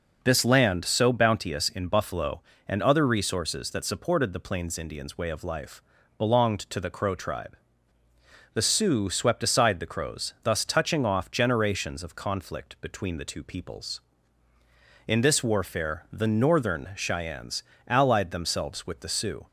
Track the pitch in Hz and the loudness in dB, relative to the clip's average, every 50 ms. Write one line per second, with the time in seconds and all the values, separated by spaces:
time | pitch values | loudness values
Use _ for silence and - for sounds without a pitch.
0 | _ _ _ _ _ 127 127 - - 117 127 135 127 104 92 87 82 - - - | _ _ _ _ _ 4 4 4 6 6 6 6 6 6 4 0 -2 -2 0 4
1 | 123 123 127 110 117 113 113 104 - 90 73 73 - - - 95 90 85 - 107 | 4 4 6 6 6 6 6 4 0 -4 -4 -2 -2 -2 -2 -4 -4 2 2 2
2 | - - 92 87 76 69 - - _ _ _ _ _ - 95 101 90 123 143 160 | 2 2 -4 -2 -2 -2 -4 -8 _ _ _ _ _ -4 -4 0 4 4 4 4
3 | 151 127 117 104 92 - - 90 80 - - 69 57 - - - - - 104 - | 4 4 2 2 0 -2 -2 -2 -4 -4 -6 -6 -8 -6 -6 -6 -4 -4 -6 -4
4 | - - 180 170 131 98 87 90 - - 104 90 87 85 - 85 82 80 78 71 | -2 -2 0 0 0 -2 -4 -10 -6 -4 -4 -4 -4 -4 -6 -8 -8 -10 -10 -10
5 | 67 71 - - 87 85 78 78 - 87 80 76 71 - - - _ _ _ _ | -10 -10 -8 -6 -4 -4 -6 -6 -6 -6 -6 -6 -8 -12 -16 -20 _ _ _ _
6 | _ _ _ _ 110 107 120 123 120 113 107 95 - _ - 101 92 90 - - | _ _ _ _ 2 4 6 6 6 4 2 -2 -6 _ -6 -6 -6 -6 -4 -2
7 | 110 98 92 82 - - 71 58 - - - _ _ _ _ _ _ _ _ _ | -2 -2 -2 -2 -6 -6 -6 -6 -8 -12 -16 _ _ _ _ _ _ _ _ _
8 | _ _ _ _ _ _ - - - _ _ 113 107 - - - 220 196 143 110 | _ _ _ _ _ _ -20 -20 -20 _ _ -2 0 2 2 2 4 4 4 2
9 | 98 95 - - - 120 113 - 117 - - 135 120 113 98 82 85 - - 82 | 2 0 -2 2 2 2 2 2 -2 0 2 4 4 4 2 0 -6 -8 -6 -6
10 | 73 62 - - - - - _ _ 117 107 - - - - 160 160 - 175 151 | -6 -6 -6 -8 -10 -10 -10 _ _ 0 0 0 -2 0 0 0 2 2 0 0
11 | 127 104 95 92 92 - - - 120 123 127 113 107 104 101 - - 78 69 78 | 2 2 0 0 -2 -4 0 0 2 2 2 2 2 0 0 -2 -6 -8 -8 -8
12 | 87 85 - - - 104 98 98 - - - 69 - _ - _ - 82 - - | -12 -12 -12 -6 -4 -4 -4 -4 -6 -8 -10 -10 -10 _ -18 _ -12 -12 -8 -6
13 | 107 92 85 73 67 - - 78 69 - - 90 - - 55 50 - - - - | -4 -4 -4 -6 -8 -10 -10 -12 -12 -10 -10 -10 -10 -10 -12 -12 -10 -10 -10 -10
14 | _ _ _ _ _ _ _ _ _ _ _ _ _ _ _ _ _ _ _ _ | _ _ _ _ _ _ _ _ _ _ _ _ _ _ _ _ _ _ _ _
15 | _ - 110 117 117 151 151 - - 113 107 101 92 - - 90 80 78 78 - | _ 0 2 4 4 4 2 2 2 2 0 0 0 -2 -4 -4 -4 -4 -4 -6
16 | - _ - 92 110 110 107 110 123 147 170 160 117 104 85 73 64 95 101 - | -10 _ -4 -2 0 2 4 4 4 4 4 4 2 0 -2 -2 -6 -10 -8 -6
17 | - - 98 87 85 82 73 64 60 60 - - - _ - _ _ - 123 127 | -4 -4 -2 -2 -4 -6 -8 -8 -10 -10 -10 -10 -10 _ -20 _ _ 0 2 4
18 | 143 131 117 104 95 85 92 87 85 - - 95 78 73 - - - - 85 - | 4 6 4 2 2 0 -4 -6 -4 -2 -2 -4 -4 -6 -8 -10 -10 -10 -10 -10
19 | - 87 - - - 101 76 52 - _ | -8 -6 -4 -4 -4 -4 -6 -8 -12 _